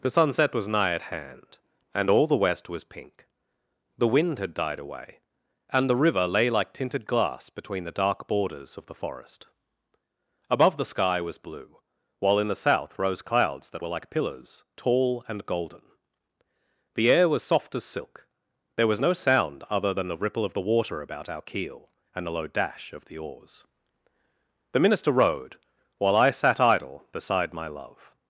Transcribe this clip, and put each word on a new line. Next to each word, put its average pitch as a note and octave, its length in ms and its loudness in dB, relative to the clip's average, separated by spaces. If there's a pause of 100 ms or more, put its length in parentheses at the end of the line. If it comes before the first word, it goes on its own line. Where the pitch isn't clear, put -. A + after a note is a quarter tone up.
The C3 80 -2
sunset D3 460 2
was G#2 120 -2
nigh G2+ 280 2
at - 180 -8
hand, C#2+ 460 -14 (340)
and G2+ 160 0
all A2+ 180 6
the D3 120 2
west F#2 320 0
was E2+ 160 -8
pink. - 420 -20 (720)
The A#2+ 100 2
wind D3 320 2
had F2+ 140 -6
died D2+ 260 -4
away, C#2+ 400 -14 (520)
and C3 180 2
the B2 60 4
river A#2+ 300 2
lay G#2+ 240 2
like G#2+ 220 0
tinted B2+ 340 -6
glass F#2 440 -2
between F#2+ 340 -8
the E2+ 160 -8
dark G2 260 0
borders D#2+ 520 -4
of - 80 -16
the - 80 -18
forest. B1+ 540 -12 (1040)
Above D3 280 4
the C#3 100 -4
sky F#2 320 0
was E2+ 180 -4
blue, D2+ 420 -14 (400)
while G2+ 200 4
in G#2 80 0
the G2 80 -2
south F2+ 420 0
rose F#2+ 240 -2
clouds F2 480 -2
that F2 140 -10
were E2+ 80 -6
like E2 220 -8
pillars, D2 540 -6 (120)
tall B2 500 0
and G#2 200 -10
golden. F2 340 -4 (1120)
The A2+ 180 4
air E3+ 160 6
was D3 160 0
soft - 320 0
as B2 120 -4
silk; - 420 -10 (480)
there A#2 120 4
was G#2+ 120 0
no E3 140 2
sound G2+ 560 0
other G2 240 0
than F#2 160 -2
the E2+ 80 -4
ripple G#2+ 260 -2
of F#2+ 80 -4
the F#2+ 140 -4
water A2 340 0
about D2 300 -10
our D#2 100 -8
keel D2+ 480 -10 (260)
and F2+ 120 -6
the E2 60 -4
low D#2+ 160 -4
dash - 440 -6
of D#2 140 -16
the D#2+ 120 -14
oars. D2+ 460 -14 (1120)
The B2+ 60 4
minister F#3+ 300 4
rowed, F2 460 2 (420)
while G2 200 4
I C3 140 6
sat C3 280 2
idle E2+ 540 2
beside F2 400 -2
my D#2+ 140 -8
love. C#2+ 460 -16 (160)